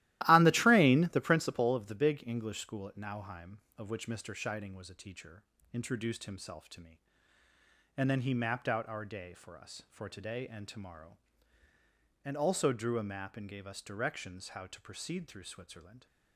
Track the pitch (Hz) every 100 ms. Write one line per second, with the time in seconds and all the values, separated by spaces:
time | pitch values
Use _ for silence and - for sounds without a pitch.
0 | _ _ - 165 165 - 233 233 143 135
1 | 175 135 - 165 - - 120 127 104 101
2 | 151 143 120 117 110 101 - 107 98 101
3 | 104 104 98 87 87 104 _ - 104 110
4 | - 113 - 101 - 107 101 95 90 92
5 | 98 90 80 90 _ _ _ 120 117 123
6 | 117 110 - 95 - 82 - - 82 82
7 | _ _ _ _ _ _ _ _ _ -
8 | 131 135 127 123 117 123 - 113 113 110
9 | 104 107 90 90 - 80 - - _ -
10 | 101 - 104 120 127 110 101 110 95 82
11 | 80 107 _ _ _ _ _ _ _ _
12 | _ _ 139 143 156 185 147 120 117 117
13 | 101 98 98 - 101 101 98 98 - 101
14 | 131 - 95 90 - 101 92 - - 98
15 | - 180 82 101 87 - 87 87 82 120
16 | _ _ _